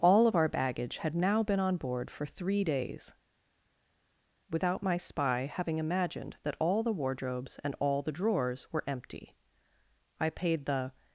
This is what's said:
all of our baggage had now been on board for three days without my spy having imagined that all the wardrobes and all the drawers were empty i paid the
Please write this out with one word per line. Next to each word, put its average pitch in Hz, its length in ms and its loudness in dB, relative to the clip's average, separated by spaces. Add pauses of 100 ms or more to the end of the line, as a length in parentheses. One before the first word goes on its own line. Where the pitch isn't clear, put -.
all 202 240 8
of 226 100 4
our 160 120 4
baggage 131 520 -2
had 156 160 -2
now 196 300 2
been 196 160 2
on 190 160 2
board 123 340 -2
for - 160 -6
three 196 380 -2
days 135 480 -2 (1400)
without 180 320 0
my 180 140 2
spy 135 520 -2
having - 300 -2
imagined 165 640 -2
that 147 160 -4
all 196 240 2
the 226 80 0
wardrobes 131 720 -4
and 143 160 -2
all 139 240 0
the 151 80 -2
drawers 143 600 -2
were 156 140 -2
empty - 500 -8 (800)
i 160 120 0
paid 165 340 0
the 131 280 -2 (220)